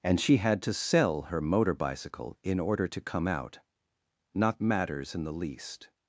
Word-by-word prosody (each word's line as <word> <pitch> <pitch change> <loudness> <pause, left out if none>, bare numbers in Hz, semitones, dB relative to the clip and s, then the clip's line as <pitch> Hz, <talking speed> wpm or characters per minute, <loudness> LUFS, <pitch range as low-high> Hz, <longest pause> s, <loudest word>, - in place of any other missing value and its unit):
And 90 -1 +3
she 145 - +7
had 110 -5 +2
to - - -1
sell 75 -2 +3
her 80 +1 -4
motor 95 +9 +3
bicycle - - -6
in 95 0 -1
order 95 +1 0
to - - -8
come 90 +1 -3
out. 70 -10 -4 0.7
Not 110 +3 +2
matters 90 -11 -1
in 85 - -4
the 80 -1 -6
least. 80 -5 -9
90 Hz, 175 wpm, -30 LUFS, 80-105 Hz, 0.7 s, she